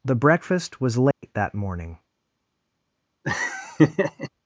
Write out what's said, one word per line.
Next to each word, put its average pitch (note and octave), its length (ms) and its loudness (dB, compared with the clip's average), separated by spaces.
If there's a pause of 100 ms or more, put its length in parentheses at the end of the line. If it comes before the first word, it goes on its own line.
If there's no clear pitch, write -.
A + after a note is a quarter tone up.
The C3 120 0
breakfast D#3+ 640 2
was B2 160 0
late C3+ 380 0
that G2+ 180 -2
morning. F2 460 -6 (2500)